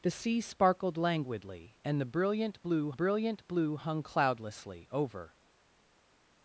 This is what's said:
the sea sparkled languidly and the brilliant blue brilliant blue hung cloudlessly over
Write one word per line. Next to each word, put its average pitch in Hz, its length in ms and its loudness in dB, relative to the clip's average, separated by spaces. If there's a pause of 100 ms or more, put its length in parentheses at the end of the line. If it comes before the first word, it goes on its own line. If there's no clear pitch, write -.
the 185 60 4
sea 233 320 -2
sparkled 185 560 2
languidly 113 840 -2
and 147 180 0
the 135 40 0
brilliant 196 580 -2
blue 156 300 0
brilliant 202 560 0
blue 156 300 0
hung 156 280 -2
cloudlessly 110 880 0
over 110 440 -4 (1080)